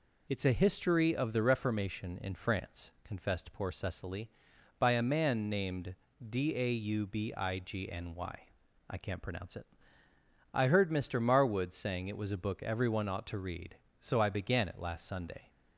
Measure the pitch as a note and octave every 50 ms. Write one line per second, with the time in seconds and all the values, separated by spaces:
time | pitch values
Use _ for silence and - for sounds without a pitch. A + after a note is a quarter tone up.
0 | _ _ _ _ _ - C#3 - - C3+ A#2 - F#3 G3+ - - - F#3 E3+ E3
1 | D#3+ E3 D#3+ - C3 A2+ A2 A#2 A2 B2 C3 - - C3 A2+ G#2 G2 F#2+ - -
2 | - F2+ F2 - - G2 F#2 - - - A2 F2+ - - _ - - - _ _
3 | _ - G#2+ F2+ - G#2 F#2 F2+ - - - - G2+ F#2 - - - F#2 - -
4 | - F#2 F#2 G2+ A2+ - _ _ _ _ - - - - _ _ B2+ B2 B2 A#2+
5 | A#2+ B2 C#3+ D#3+ D#3+ D3 A#2+ A2 G#2+ G#2 G#2 G2+ G2 F#2 F#2 F#2 F2 F#2 F2+ _
6 | _ _ _ _ B2+ A2 A2 B2+ C#3+ D#3 - B2 B2+ B2 B2 A#2 G#2+ G#2 G#2+ G#2+
7 | G#2+ F#2+ - G#2+ G#2+ A2+ - G2 F#2+ F#2 F#2 F#2+ F#2 - - F#2+ F#2+ - F2 E2+
8 | F2 E2+ E2 F2 F2 - - - - _ _ _ _ _ _ _ _ - - -
9 | - - F#2 E2+ - - E2+ - F2+ - - A2 - _ _ _ - - - -
10 | _ _ _ _ _ _ _ _ _ _ - B2+ C3 B2+ D#3 G3 G3 D#3+ D#3+ D3
11 | C3 - - B2 A#2 A#2+ B2+ C#3 C#3 B2 G#2 F#2+ F#2 F2 - - - G#2+ F#2 F2+
12 | F#2 G2 G#2 - G#2 G2 G#2 F#2 - G2+ F#2+ - - G#2+ A2+ A2+ B2+ A#2 A2 A2
13 | G#2 G2+ F#2+ G2+ - - - G2+ F#2 F#2 E2+ E2+ E2+ F2 - - _ _ _ _
14 | - - C3+ A#2 G#2+ G#2 F#2+ G#2 G2 - B2 B2 G#2 E2+ - - F2 E2+ E2+ E2
15 | - - G2 F#2 F2 D#2+ - - - - _ _ _ _ _